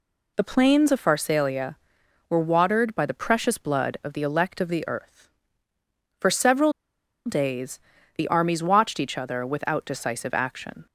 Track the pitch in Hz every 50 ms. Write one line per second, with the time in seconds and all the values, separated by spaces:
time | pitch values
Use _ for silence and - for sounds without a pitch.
0 | _ _ _ _ _ _ _ - 202 - - 254 254 269 285 294 302 285 277 233
1 | - 170 151 151 - - 156 151 143 135 135 135 131 135 147 _ _ _ _ _
2 | _ _ _ _ _ _ 170 165 160 160 165 170 175 185 208 220 240 220 - -
3 | 151 143 165 - - - - 233 - - - - _ 147 143 135 127 123 135 -
4 | - 147 143 151 147 143 147 160 180 190 - - 190 170 175 160 - - 123 110
5 | - _ _ _ _ _ _ _ _ _ _ _ _ _ _ _ _ _ _ _
6 | _ _ _ _ - 185 - - - 247 262 262 302 302 294 _ _ _ _ _
7 | _ _ _ _ _ 247 - 151 139 135 127 123 127 127 - - _ _ _ _
8 | _ _ _ - 156 - 170 170 170 170 170 156 165 170 196 208 220 - - -
9 | 147 - - 143 131 123 123 123 123 127 147 147 - - 156 151 _ - 139 -
10 | - 127 117 - - 127 - - 127 127 _ - - - - - 160 _